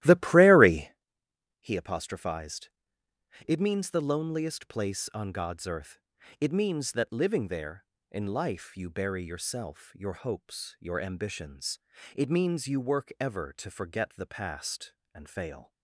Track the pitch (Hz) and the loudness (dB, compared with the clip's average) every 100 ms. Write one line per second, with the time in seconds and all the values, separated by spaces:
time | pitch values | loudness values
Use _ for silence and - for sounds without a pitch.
0 | 151 175 - 170 190 180 101 78 - _ | 8 6 8 10 12 12 12 8 -6 _
1 | _ _ _ _ _ _ - 95 - 85 | _ _ _ _ _ _ -6 -6 -4 -8
2 | - 95 90 80 78 - - _ _ _ | -6 -6 -6 -6 -8 -14 -16 _ _ _
3 | _ _ _ - - 156 202 202 185 170 | _ _ _ -16 -4 0 0 0 -2 -2
4 | 143 147 160 160 160 - - 117 101 98 | 0 -2 -2 -4 -4 -8 -8 -4 -2 -4
5 | - 107 101 95 85 87 92 82 78 - | -6 -6 -6 -4 -6 -6 -6 -6 -8 -20
6 | _ _ - - 147 185 208 156 131 120 | _ _ -20 -4 -2 0 -2 -2 -4 -4
7 | 113 117 190 214 98 87 76 87 _ _ | -4 0 0 0 -2 -6 -6 -12 _ _
8 | _ 101 101 110 165 92 - 98 90 80 | _ -6 -4 -4 -4 -6 -10 -12 -8 -4
9 | 98 95 85 87 - 123 92 73 - - | -4 -4 -8 -8 -6 -6 -10 -14 -20 -10
10 | 98 90 127 104 - - - - 85 87 | -10 -6 -6 -6 -8 -14 -14 -12 -6 -4
11 | 95 92 104 - 78 67 - - _ - | -4 -6 -8 -8 -12 -10 -10 -10 _ -20
12 | - - 135 175 180 170 135 139 123 143 | -14 -6 0 0 0 -2 -2 -4 0 -2
13 | - - 135 95 71 - 101 - 90 107 | -4 -8 -6 -6 -8 -12 -14 -10 -8 -4
14 | 110 - 92 - 95 73 - - - _ | -6 -6 -12 -8 -8 -6 -8 -10 -14 _
15 | _ - 76 - 82 69 - _ | _ -20 -12 -8 -8 -10 -20 _